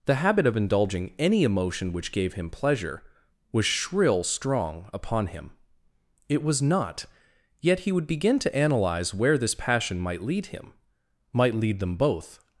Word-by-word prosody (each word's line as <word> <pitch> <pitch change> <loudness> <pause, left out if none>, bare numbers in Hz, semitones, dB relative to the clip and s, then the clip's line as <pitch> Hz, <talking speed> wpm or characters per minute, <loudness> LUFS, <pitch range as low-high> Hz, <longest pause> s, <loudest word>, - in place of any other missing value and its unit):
The 140 - +4
habit 195 +5 +3
of 120 -2 +3
indulging 100 -3 0
any 185 +5 +4
emotion 90 - -1
which 85 -1 -6
gave 95 -2 -2
him 90 -5 -8
pleasure 140 - -2 0.5
was 110 -2 +1
shrill 185 - +2
strong 90 - -2
upon 110 -3 -3
him; - - -14 0.8
it 150 +1 0
was 150 -2 +1
not 175 +7 0 0.6
yet 180 +3 +3
he 200 - -2
would 175 -4 0
begin 205 - +2
to 255 - -2
analyze 95 - +1
where 125 +10 +3
this 115 -5 0
passion 120 -6 0
might 90 -1 -5
lead 185 - -3
him 205 - -15 0.6
might 125 -1 +3
lead 110 -3 -1
them 90 -3 -3
both. - - -1
115 Hz, 160 wpm, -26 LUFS, 95-150 Hz, 0.8 s, The